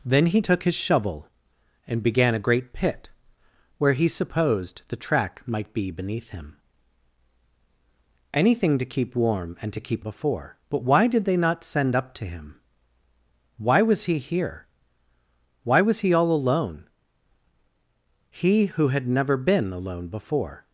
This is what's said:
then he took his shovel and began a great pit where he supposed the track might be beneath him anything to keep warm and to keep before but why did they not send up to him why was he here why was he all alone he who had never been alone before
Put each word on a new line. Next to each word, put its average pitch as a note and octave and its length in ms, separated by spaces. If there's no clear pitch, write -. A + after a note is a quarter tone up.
then C#3 240
he G3 140
took F3+ 240
his F3 120
shovel G2+ 520
and A2+ 160
began A#2+ 300
a A2 60
great B2 340
pit - 360
where C#3 140
he D3+ 140
supposed C#3+ 800
the - 100
track - 480
might G#2+ 280
be F#2+ 180
beneath G2 380
him D2+ 280
anything F3 440
to B2+ 80
keep B2+ 300
warm G2+ 460
and G#2+ 120
to G#2 80
keep - 240
before G#2 560
but C3 140
why D3 240
did A3+ 180
they F#3 120
not E3+ 260
send C3+ 320
up C3 200
to G#2+ 100
him E2 340
why B2 240
was A3 240
he E3 140
here E3 480
why C3 180
was G#3+ 200
he F#3 120
all E3+ 180
alone C3 540
he G3+ 380
who D#3 220
had C3 180
never C3+ 300
been C3 340
alone F2+ 360
before G#2 560